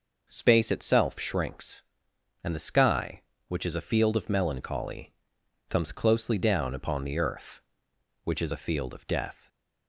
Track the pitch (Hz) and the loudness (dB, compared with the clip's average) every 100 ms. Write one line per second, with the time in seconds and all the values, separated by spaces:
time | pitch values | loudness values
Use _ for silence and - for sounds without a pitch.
0 | _ _ _ - - 117 113 90 - 123 | _ _ _ 0 4 6 4 0 4 4
1 | 76 - - 92 76 - - - _ _ | 2 -2 -4 -2 -2 -4 -6 -6 _ _
2 | _ _ _ _ 90 80 - - 131 67 | _ _ _ _ -4 0 2 4 4 2
3 | 90 - _ _ _ 90 90 80 - 110 | -4 -14 _ _ _ -4 -2 -4 0 2
4 | 110 107 - 98 87 65 - 65 52 52 | 4 2 0 0 0 -2 -4 -6 -6 -10
5 | - _ _ _ _ _ _ 92 82 - | -12 _ _ _ _ _ _ -2 -2 0
6 | 110 113 - 104 110 92 65 67 - 71 | 2 2 2 0 2 2 0 -4 -4 -2
7 | 69 76 80 - - - _ _ _ _ | -2 0 -2 -4 -14 -18 _ _ _ _
8 | _ _ - 80 80 73 - 76 64 - | _ _ -4 -2 -2 -4 -2 -2 -2 -8
9 | - 80 50 - _ _ _ _ | -4 -4 -4 -10 _ _ _ _